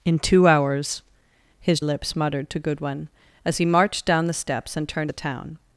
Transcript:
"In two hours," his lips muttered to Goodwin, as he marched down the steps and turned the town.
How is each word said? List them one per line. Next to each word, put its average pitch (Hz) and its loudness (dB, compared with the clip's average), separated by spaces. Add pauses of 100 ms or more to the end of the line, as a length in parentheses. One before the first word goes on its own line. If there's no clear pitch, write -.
"In 165 2
two 180 6
hours," 143 2 (560)
his 165 0
lips 147 -4
muttered 147 -4
to 160 -6
Goodwin, 147 -6 (340)
as 165 -2
he 175 0
marched 175 2
down 165 2
the 170 -2
steps - -6
and 151 -4
turned 151 -6
the 147 -6
town. 151 -8 (180)